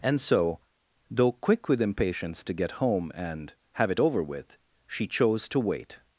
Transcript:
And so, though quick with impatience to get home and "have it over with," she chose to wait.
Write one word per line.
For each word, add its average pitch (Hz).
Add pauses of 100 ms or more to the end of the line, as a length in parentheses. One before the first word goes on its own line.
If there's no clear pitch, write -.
And 139
so, 85 (500)
though 123
quick -
with 127
impatience 95
to 95
get 85
home 95
and 80 (200)
"have 107
it 92
over 131
with," 71 (280)
she -
chose 110
to 139
wait. 92 (180)